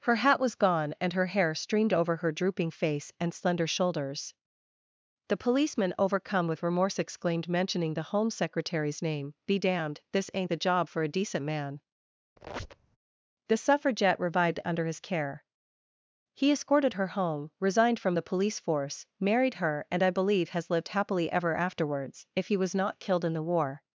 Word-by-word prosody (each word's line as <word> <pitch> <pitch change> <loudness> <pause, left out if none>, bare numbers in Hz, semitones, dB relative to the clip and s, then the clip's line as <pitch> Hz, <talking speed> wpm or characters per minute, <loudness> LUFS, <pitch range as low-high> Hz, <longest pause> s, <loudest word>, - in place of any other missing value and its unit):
Her 235 - +5
hat 275 +5 +5
was 255 -4 0
gone 165 -7 +2
and 180 -1 -1
her 185 0 +2
hair 180 -4 +2
streamed 215 +5 +1
over 170 -1 +2
her 165 -1 0
drooping 180 +1 -1
face 150 -3 -3
and 170 0 -2
slender 175 -3 0
shoulders. 155 -5 -1 0.9
The - - +1
policeman 245 - +1
overcome 195 -2 +1
with 160 0 -4
remorse 180 +3 +1
exclaimed 170 -1 -2
mentioning 175 -2 0
the 160 0 -6
Home 215 +2 +1
Secretary's 165 -4 -3
name" 150 -3 -4
be 200 0 +2
damned; 175 -6 -1
this 195 -1 -1
ain't 190 -2 -2
the 175 -1 -1
job 180 0 +2
for 160 +2 -4
a 155 - +1
decent 185 -3 -2
man." 145 -2 -5 1.7
The 225 - +4
Suffragette 270 -9 +3
revived 175 -1 +1
under 170 -1 -1
his 165 0 -4
care. 150 -5 -4 0.9
He 280 +1 +4
escorted 280 -3 +3
her 195 +1 -3
home, 155 -5 -2
resigned 225 +5 +4
from 185 -4 0
the 170 -2 -2
police 195 +3 0
force, 145 -4 -3
married 235 +6 +3
her 155 -4 -2
and 180 +2 +1
I 185 - +6
believe 190 -2 +1
has 175 -1 -4
lived 165 -1 0
happily 195 -5 -1
ever 170 -3 +1
afterwards, 150 -6 -3
if 185 - -1
he 205 -2 +2
was 190 0 -1
not 195 +2 -1
killed 180 -3 0
in 165 - 0
the 160 -1 -3
War. 155 -4 -1
180 Hz, 175 wpm, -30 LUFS, 160-195 Hz, 1.7 s, I